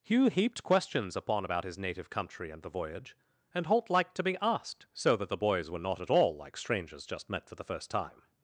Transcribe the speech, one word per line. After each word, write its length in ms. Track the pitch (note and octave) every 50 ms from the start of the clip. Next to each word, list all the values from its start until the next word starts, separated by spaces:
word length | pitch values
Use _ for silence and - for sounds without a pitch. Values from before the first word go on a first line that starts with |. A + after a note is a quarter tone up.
| _
Hugh 260 | - G#3+ B3+ C4+ A#3+
heaped 340 | C3+ F3 G3+ B3+ - - _
questions 520 | - F3+ F#3+ - - - C#3 G#2 F#2 E2
upon 300 | F#2+ - - A2 G2+ F#2+
about 200 | E2 F2 F2 E2+
his 140 | F#2+ E2
native 320 | F#2+ G2 F#2 F2 F#2 F#2+ _
country 400 | - A2 F#2 F2 - - F2+ D#2+
and 120 | D#2 D#2+
the 80 | E2 F2
voyage; 460 | D#2 F2+ E2 D#2 D#2+ G2 C3 - - _ _ _ _ _ _ _ _
and 120 | F3 E3+
Holt 240 | D#3 G#3+ A#3 A#3 -
liked 260 | F3+ F3+ F3+ - _
to 80 | - F3
be 140 | F#3 F3+ -
asked: 460 | G3+ A3+ A3 C#3 - - - _ - _ _
so 220 | - - D#3 A#2+
that 140 | G2 G2 -
the 80 | G2+
boys 320 | F2 G#2 G#2 G2 F2+ D#2+ D#2
were 80 | E2+
not 220 | E2 E2+ F#2+ F#2 F2
at 100 | F2+ -
all 260 | C3 F3+ D#3 F#2 D#2
like 200 | D2 - C#2+ -
strangers 500 | - - - A#2+ G2 E2+ D2 D2+ D2 -
just 240 | - F#2 D#2+ - -
met 200 | G2+ E2+ _ -
for 60 | G#2
the 80 | - -
first 260 | - F#2 D#2+ - -
time. 320 | - G#2 F2 C#2+ - - _ _ _ _